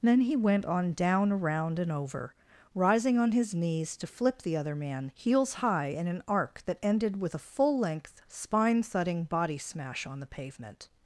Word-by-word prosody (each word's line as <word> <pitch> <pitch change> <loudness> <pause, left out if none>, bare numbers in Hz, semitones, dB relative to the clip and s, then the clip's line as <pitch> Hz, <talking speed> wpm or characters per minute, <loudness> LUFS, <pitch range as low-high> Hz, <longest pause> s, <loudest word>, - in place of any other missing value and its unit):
Then 240 +2 +7
he 260 +4 +2
went 200 -5 +3
on 175 +1 0
down 185 +5 +3
around 160 -3 -1
and 175 -2 -1
over, 140 -3 -6 0.4
rising 225 +7 +4
on 235 -1 +3
his 235 -4 +2
knees 165 -2 -2
to 175 - -8
flip 255 +7 -1
the 165 -3 -2
other 150 -1 -4
man 135 -2 -6
heels 265 - +2
high 215 - +1
in 155 +5 -4
an 175 +1 -4
arc 200 -3 -1
that 180 - -4
ended 210 -1 +1
with 170 -3 -3
a 155 - -9
full 280 +1 +2
length, 160 -10 -4
spine 225 +2 +2
thudding 180 -6 -2
body 165 -2 -1
smash 140 -5 -7
on 135 0 -10
the 140 - -10
pavement. 130 -6 -14
180 Hz, 190 wpm, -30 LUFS, 155-220 Hz, 0.4 s, Then